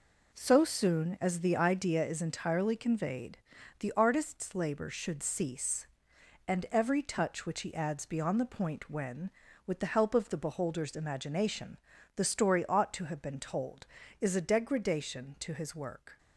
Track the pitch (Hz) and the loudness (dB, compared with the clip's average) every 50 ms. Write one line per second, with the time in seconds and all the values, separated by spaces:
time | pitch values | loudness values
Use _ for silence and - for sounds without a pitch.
0 | _ _ _ _ _ _ _ - - - 247 285 320 - - - 220 180 170 160 | _ _ _ _ _ _ _ -10 6 8 8 8 8 6 2 2 4 4 4 4
1 | 160 170 190 - - 185 175 170 170 180 170 - 170 175 190 185 190 180 160 160 | 2 0 -2 0 0 0 0 2 2 2 4 6 4 4 4 2 2 2 2 2
2 | 151 123 160 156 170 160 - - - 175 165 175 190 220 226 220 - 240 233 208 | 2 0 -2 -2 -2 -4 -4 -2 -2 0 2 2 2 0 -2 0 0 0 0 0
3 | - - 127 127 - - 160 - _ _ - - - - - _ - 202 - 208 | 0 -4 -4 -6 -8 -12 -16 -18 _ _ -20 -20 -20 -20 -12 _ -6 -2 4 4
4 | 220 233 240 311 302 - - _ - - - 185 170 151 143 151 - - - - | 4 6 4 2 -2 -4 -10 _ -14 -8 -4 -4 -2 -2 -2 -4 -6 -8 -8 -6
5 | - - 165 143 - - - - 185 135 123 - - - - - - - _ _ | -6 -6 -6 -4 -6 -6 -2 -2 -4 -4 -4 -6 -6 -4 -4 -6 -8 -14 _ _
6 | _ _ _ _ - - - _ _ - 190 185 170 - - 226 226 240 277 294 | _ _ _ _ -20 -20 -20 _ _ -2 -2 -2 -2 2 2 2 4 4 0 0
7 | 277 - - - 170 - - - - 170 160 - - 180 - 160 156 151 151 143 | 0 -2 -2 -2 -2 -2 -2 -8 -8 -6 -6 -6 -8 -8 -4 -2 -2 -2 -2 -4
8 | - _ 170 160 156 165 190 233 254 247 - - 196 160 170 - - - 151 151 | -6 _ -4 0 0 2 2 0 0 -2 -2 -2 -2 -2 -2 -6 -10 -8 -6 -4
9 | 139 127 123 143 175 190 _ - - - - - _ - 185 - 202 175 - 220 | -4 -4 -6 -8 -8 -10 _ -14 -20 -20 -20 -14 _ -6 -4 -4 -4 0 2 2
10 | 220 214 - 233 208 - - 151 - 156 - - 180 165 160 165 156 147 - 156 | 2 4 4 2 2 2 -4 -4 -4 -6 -2 -2 -2 -2 0 -2 -4 -4 -6 -6
11 | 156 151 139 135 - 147 147 170 214 214 - - - - - - _ _ - - | -6 -6 -6 -6 -6 -4 -2 0 0 0 -2 -6 -10 -12 -14 -18 _ _ -20 -20
12 | - _ _ - 190 - - - 220 196 185 175 165 - 180 202 202 - - - | -20 _ _ -2 -2 -2 2 2 4 4 4 4 4 4 4 2 2 2 -2 -10
13 | 180 143 170 143 - 147 139 139 - - - 156 131 131 - - - - - - | -8 -8 -8 -8 -6 -8 -8 -8 -10 -4 -4 -4 -4 -4 -8 -16 -20 -20 -20 -20
14 | - - - _ - 196 180 190 160 - 208 226 226 - 277 254 196 196 165 151 | -20 -20 -6 _ 0 2 2 0 2 4 2 2 4 0 -2 0 2 2 0 0
15 | 143 - - 127 127 139 139 - - - 156 - 160 147 - 160 139 120 - - | -2 -6 -10 -10 -12 -12 -12 -12 -10 -8 -6 -6 -6 -8 -6 -8 -10 -10 -10 -14
16 | _ - - _ _ _ _ | _ -20 -20 _ _ _ _